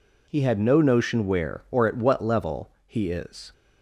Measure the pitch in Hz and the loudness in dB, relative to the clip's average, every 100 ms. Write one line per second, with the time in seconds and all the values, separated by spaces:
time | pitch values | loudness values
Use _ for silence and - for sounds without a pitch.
0 | _ _ _ 151 135 104 110 151 147 120 | _ _ _ -2 0 2 4 4 6 4
1 | - 117 98 92 78 50 _ 127 113 127 | 2 -2 0 -2 -2 -8 _ 0 0 2
2 | 117 - 110 113 85 67 - _ _ 120 | 0 0 0 -2 -2 -8 -12 _ _ -6
3 | 92 87 - - - _ _ _ | -4 -6 -8 -18 -20 _ _ _